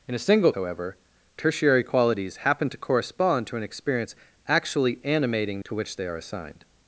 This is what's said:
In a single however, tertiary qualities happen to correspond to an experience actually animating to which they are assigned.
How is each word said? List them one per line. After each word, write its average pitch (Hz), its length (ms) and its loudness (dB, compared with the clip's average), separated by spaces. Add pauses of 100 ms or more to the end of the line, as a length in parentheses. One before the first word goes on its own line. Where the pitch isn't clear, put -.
In 123 80 -4
a 117 40 -2
single 196 340 6
however, 90 440 -6 (400)
tertiary 143 460 4
qualities 113 540 0
happen 143 320 0
to - 80 -10
correspond 131 680 0
to - 80 -8
an 110 80 -4
experience 117 520 -4 (320)
actually 139 560 0
animating 113 600 0
to 110 100 -6
which 104 220 -6
they 95 100 -4
are 85 100 -6
assigned. 82 480 -12 (220)